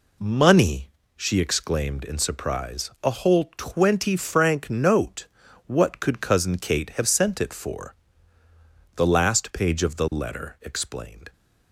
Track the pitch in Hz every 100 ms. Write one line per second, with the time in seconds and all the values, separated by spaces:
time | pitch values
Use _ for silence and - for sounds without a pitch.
0 | _ _ 104 120 156 190 95 67 - _
1 | _ _ - 98 80 - - 78 71 69
2 | - 78 - - - 65 62 62 - _
3 | 131 123 185 180 156 - - - 190 208
4 | 202 185 - 160 160 151 - 117 160 208
5 | 101 - - _ - - - 131 - -
6 | - 120 - 95 92 87 - 76 76 -
7 | 117 - 202 190 90 - - - - _
8 | _ _ _ _ _ _ _ _ _ -
9 | 87 85 101 113 - - 90 82 85 76
10 | 80 76 64 - - - 80 - - 64
11 | 57 55 - _ _ _ _